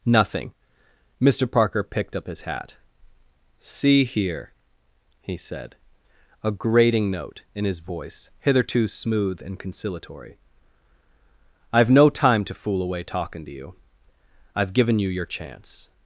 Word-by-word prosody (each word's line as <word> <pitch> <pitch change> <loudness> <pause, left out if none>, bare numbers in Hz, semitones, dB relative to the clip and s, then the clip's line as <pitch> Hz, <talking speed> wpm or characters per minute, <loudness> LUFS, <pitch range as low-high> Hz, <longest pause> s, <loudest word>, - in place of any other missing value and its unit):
"Nothing." 115 -4 +2 0.7
Mister 135 0 +5
Parker 115 -3 +2
picked - - -5
up - - -5
his - - -10
hat. - - -8 0.8
"See 140 -1 +4
here," 105 -9 -4 0.7
he - - -8
said, - - -11 0.7
a 110 - +1
grating 115 0 +3
note 90 - -8
in 105 0 -4
his 95 -4 -2
voice, 85 +1 -10
hitherto 125 -4 +2
smooth 105 -5 -2
and 95 +1 -10
conciliatory, 95 -1 -9 1.3
"I've 120 +1 +5
no 145 +3 +10
time 125 -7 +3
to - - -8
fool 100 -3 -3
away 90 -1 -4
talking 80 -2 -7
to 70 - -14
you. 70 0 -14 0.8
I've 95 -2 -1
given 120 -1 +4
you 100 -2 0
your 90 -1 -4
chance. - - -11
105 Hz, 130 wpm, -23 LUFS, 95-120 Hz, 1.3 s, no